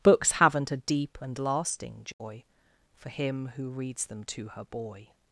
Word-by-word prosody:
Books 200 - +9
haven't 150 -4 +6
a 140 - -1
deep 145 +2 -2
and 130 -2 -8
lasting 135 -5 -2
joy 110 +1 -13 0.5
For - - -13
him 135 -2 -4
who 135 -2 -6
reads 130 -1 -4
them 105 0 -12
to 110 -2 -8
her - - -11
boy. 110 -2 -10
130 Hz, 170 wpm, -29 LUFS, 115-140 Hz, 0.5 s, Books